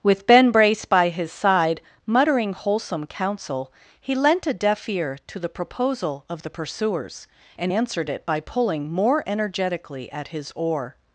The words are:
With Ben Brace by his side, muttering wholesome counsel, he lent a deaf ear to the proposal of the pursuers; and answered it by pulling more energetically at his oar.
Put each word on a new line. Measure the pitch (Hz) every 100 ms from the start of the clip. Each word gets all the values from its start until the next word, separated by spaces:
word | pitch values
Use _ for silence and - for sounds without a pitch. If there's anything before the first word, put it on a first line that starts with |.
With | 202 196
Ben | - 240 254
Brace | 220 214 214
by | - 185 175
his | 165 165
side, | - 202 185 165 165 _ _ -
muttering | 233 302 262 208
wholesome | 180 202 214 - 165
counsel, | 151 - 190 208 - 135 131 _ _ _
he | -
lent | 262 285 359 330
a |
deaf | 208 202 208 -
ear | 190 151 135 -
to | 185
the | 170
proposal | - 175 - 254 262 170 139 _
of | 170
the | 175
pursuers; | - 156 - 214 175 104 - - _ - -
and | 180
answered | 196 240 - 143
it | 131
by | - 156
pulling | - 247 233 156 147
more | 170 214 302 -
energetically | 208 214 185 185 175 - 139 127
at | 147 143
his | 156 139
oar. | - 165 156 123 - _